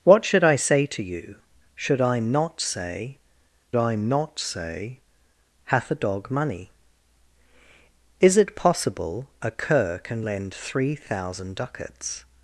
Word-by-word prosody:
What 200 +4 +9
should 195 -3 +4
I 160 -3 +8
say 140 +2 +4
to 110 - -6
you? 90 +2 -10 0.4
Should 140 -3 0
I 125 -1 +3
not 150 +8 0
say 100 +10 -4 0.6
I 115 -1 +2
not 140 +8 -1
say, 95 +9 -6 0.6
'Hath - - +1
a - - +2
dog 100 +3 -4
money? 135 - -3 1.5
Is 185 +2 +8
it 205 -2 +5
possible 135 - 0
a - - -3
cur 85 +1 +1
can 115 +1 -7
lend 100 -2 -5
three 135 +2 -2
thousand 95 -7 -7
ducats? 65 - -8
120 Hz, 130 wpm, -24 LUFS, 95-145 Hz, 1.5 s, What